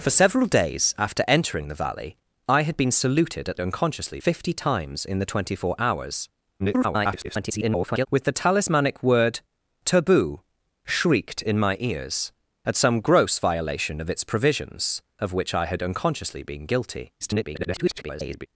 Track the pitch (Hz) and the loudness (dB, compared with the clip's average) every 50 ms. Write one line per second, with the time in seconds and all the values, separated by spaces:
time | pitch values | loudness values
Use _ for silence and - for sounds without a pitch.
0 | - 139 - - 185 196 - 262 262 202 - 113 87 76 65 80 - - - - | 0 0 4 6 4 4 6 2 2 4 4 4 4 2 -2 -2 -2 -2 0 0
1 | 104 101 - - - - 135 165 165 - - 82 73 73 76 - 80 65 - - | -4 -2 0 -2 2 4 4 2 2 0 -4 -6 -6 -6 -6 -4 -4 -4 -4 -6
2 | 58 76 - _ _ _ _ _ _ - 131 147 156 156 165 - 135 127 123 - | -10 -12 -12 _ _ _ _ _ _ 2 2 2 2 0 -2 0 0 0 0 0
3 | - 127 135 156 170 - - - - 90 - - 90 92 - - - 165 - - | 0 2 2 2 0 0 -2 -8 -6 -6 -4 -2 -2 -4 0 0 -2 -2 -2 -6
4 | - - 76 69 - 175 165 - - 180 165 - - 151 131 95 78 69 69 - | -10 -10 -10 -2 0 0 0 0 -4 -6 -6 -2 -2 0 0 0 -2 -6 -8 -10
5 | - - 95 95 98 - - 107 98 - 101 - - 87 - - 117 123 101 73 | -6 -2 -2 -2 -2 0 -2 -4 -2 -2 -4 -2 -2 -2 -2 0 0 -2 0 -2
6 | 65 69 71 - - _ _ _ _ _ _ _ 98 98 - 254 254 104 - 107 | -4 -8 -8 -10 -10 _ _ _ _ _ _ _ -2 0 0 2 0 2 2 2
7 | 104 101 - - - - - 110 98 - 104 107 113 110 110 107 - - 117 117 | 2 2 0 -2 -8 -6 -6 -4 -4 -4 -4 0 0 2 2 0 0 0 0 0
8 | 131 - 139 135 - - 135 - - 175 190 202 190 - 165 147 143 139 - - | 0 2 0 2 2 0 -2 2 2 2 2 2 2 2 2 2 2 2 -2 0
9 | - 127 123 117 117 117 113 - _ _ _ _ _ _ _ _ _ - - 180 | 2 4 6 6 4 2 0 -4 _ _ _ _ _ _ _ _ _ 2 2 2
10 | 147 180 190 147 92 73 71 - _ _ _ _ _ _ _ _ _ - - - | 6 6 6 6 6 2 -4 -10 _ _ _ _ _ _ _ _ _ -4 -4 0
11 | - - 147 101 - - - - - 110 107 107 107 98 95 95 120 123 90 71 | 4 4 4 4 2 -2 -10 -4 -2 0 2 2 2 2 0 0 -2 -4 -2 -4
12 | 65 69 - - - - _ _ _ _ _ _ _ 120 110 - - 127 117 113 | -6 -6 -6 -6 -6 -8 _ _ _ _ _ _ _ -2 0 4 4 4 4 4
13 | 104 - 170 170 113 - - - - 92 85 82 82 76 71 - - - 78 76 | 4 6 6 6 6 4 0 0 0 0 0 0 -2 -2 -4 -4 -4 -6 -4 -4
14 | 82 85 82 - - - - 107 117 151 147 - - - - - - - - - | -4 -4 -4 -4 -4 -4 -2 2 2 2 0 0 -6 -8 -8 -6 -6 -6 -6 -8
15 | _ _ _ _ 104 95 90 92 87 - - 87 85 80 92 85 90 90 92 - | _ _ _ _ -6 -2 -2 -2 -2 0 -2 -2 -2 -2 -2 -2 -2 -4 -4 0
16 | - 170 151 - 98 - - 71 71 71 73 71 76 - 120 127 117 - - 64 | -2 -2 -2 -2 -8 -8 -8 -8 -10 -8 -10 -10 -4 -2 -2 -2 -2 -4 -10 -12
17 | 64 - _ _ - - 104 107 - - 78 76 87 85 90 - 165 180 - - | -12 -12 _ _ -6 -2 -2 -2 -2 -4 -6 -6 -4 -4 -2 0 0 -2 -2 -2
18 | - 76 69 76 73 69 69 - 67 _ _ | -10 -10 -8 -8 -8 -8 -8 -10 -12 _ _